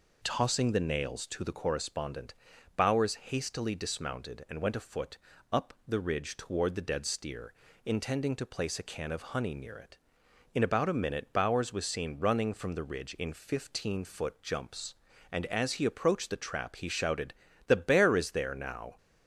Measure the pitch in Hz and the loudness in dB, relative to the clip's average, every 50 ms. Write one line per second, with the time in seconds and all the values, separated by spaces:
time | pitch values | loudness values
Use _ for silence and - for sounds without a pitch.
0 | _ _ _ _ - - - - 120 123 - - 127 120 104 98 87 80 76 73 | _ _ _ _ -4 -2 2 2 2 2 4 2 2 4 4 4 2 2 2 0
1 | 71 62 62 - - - - - 85 82 - - - 87 78 73 - - _ 78 | 0 -2 -4 -8 -8 -10 -8 -6 -6 -6 -6 -2 0 0 2 2 -2 -4 _ -4
2 | 76 71 69 69 - - - _ _ - - - - - _ - 92 98 110 113 | -4 -4 -6 -8 -10 -12 -18 _ _ -20 -20 -20 -20 -8 _ 4 6 6 6 6
3 | 110 101 - - - - - 131 127 - - 131 113 113 104 87 - - - - | 4 2 0 -6 -6 -4 -2 -2 -2 -4 -6 -2 -2 -2 -2 -2 -4 -4 -4 -4
4 | 82 69 64 64 71 - 60 - - - 80 80 92 98 - 113 - - - - | -4 -6 -6 -6 -10 -10 -12 -12 -10 -10 -6 -2 -2 -2 -2 -2 -8 -6 -6 -6
5 | 69 - - - _ - - - _ _ - 131 - _ - _ _ - 113 104 | -6 -6 -8 -20 _ -20 -20 -20 _ _ 0 0 0 _ -20 _ _ 0 0 0
6 | 90 87 78 76 73 - - - - - - 85 87 90 90 98 87 - 76 71 | 2 2 0 0 -2 -6 -10 -12 -6 -2 2 4 4 4 2 0 -2 -2 -2 -2
7 | 73 - - - - 76 64 60 58 57 _ _ - - - _ _ - 113 107 | -2 -4 -6 -4 -6 -8 -8 -8 -10 -14 _ _ -20 -20 -20 _ _ 0 0 0
8 | - - 135 139 135 139 131 - 127 - - - 87 80 - - - - - - | 0 0 -2 0 0 0 0 -2 -4 -6 -2 -2 -2 -2 -2 -6 -8 -8 -8 -6
9 | 78 78 80 82 - - - 131 123 92 73 69 65 58 - 107 - - - _ | -4 -4 -4 -4 -4 -4 -2 -2 0 0 -4 -6 -8 -10 -12 -14 -18 -20 -20 _
10 | _ _ _ _ _ _ _ _ _ _ _ 127 113 98 110 110 143 185 175 123 | _ _ _ _ _ _ _ _ _ _ _ 2 4 4 4 4 4 4 2 2
11 | 87 73 71 73 - _ _ 98 95 107 117 123 120 - 104 101 - - - 95 | 2 2 0 -2 -6 _ _ 4 4 4 4 2 2 0 -4 -4 -4 -2 -2 -2
12 | 85 78 73 71 90 104 117 113 110 110 101 - - 92 87 80 78 73 71 65 | -2 -4 -2 2 4 4 4 4 2 0 -2 -2 -4 -4 -2 -2 -4 -4 -6 -6
13 | - - - - 87 80 78 - - - 143 135 - - - - - 110 98 95 | -6 -8 -6 -4 -4 -4 -4 -8 -4 -4 -4 -4 -4 -6 -8 -4 -2 -2 -2 -2
14 | 90 - - - 80 71 - _ - - 85 73 64 62 - - - - - _ | -4 -6 -4 -4 -4 -4 -4 _ -4 -4 -2 -2 -4 -6 -10 -10 -10 -10 -12 _
15 | _ _ - - - - - 87 87 - 104 110 127 131 - - 143 147 - - | _ _ -20 -20 -14 -6 -4 -4 -2 -2 0 0 0 0 0 0 0 0 0 2
16 | - 160 196 - - - 101 - - - - 76 60 60 - - - 85 - - | 2 2 2 2 -2 -6 -6 -6 -6 -6 -4 -4 -4 -6 -8 -8 -6 -4 -2 0
17 | - 80 80 76 71 67 - _ - _ - _ - - 123 90 87 - 139 180 | 0 0 0 0 -2 -6 -8 _ -20 _ -20 _ 4 4 4 4 6 4 6 6
18 | 202 175 113 90 80 - - 80 69 67 67 67 69 67 62 58 57 62 - _ | 8 6 6 4 2 2 -2 -2 -2 -2 -4 -6 -6 -8 -8 -8 -10 -12 -14 _
19 | _ _ _ _ _ | _ _ _ _ _